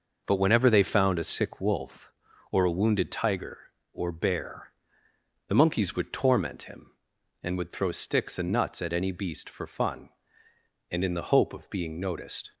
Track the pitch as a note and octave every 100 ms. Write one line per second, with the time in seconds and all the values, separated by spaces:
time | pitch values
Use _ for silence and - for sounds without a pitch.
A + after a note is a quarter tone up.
0 | _ _ - G2 F#2+ A#2 B2 G#2+ F#2+ G#2
1 | G2 F2+ E2+ - G#2 - G2+ E2+ C2 -
2 | - _ _ _ _ F#2+ F2+ E2+ A2 G2+
3 | F2 - A2 G2 C#2+ - - _ _ -
4 | F2 E2 G2+ F2 - - - _ _ _
5 | _ _ _ _ _ G#2+ D#3+ - F#2+ -
6 | E2+ - C3 B2 D2+ - - - - _
7 | _ _ _ _ F2+ F2+ F2+ - F#2+ E2+
8 | - C3+ - - F2 A2+ F#2 - E2+ E2+
9 | F#2+ F2+ F#2 D2+ - - - - A2 C2
10 | C#2+ _ _ _ _ _ _ _ _ F2
11 | F#2 F2 - C3+ G#2 - - F#2+ E2 D#2+
12 | F#2+ E2 C#2 - - _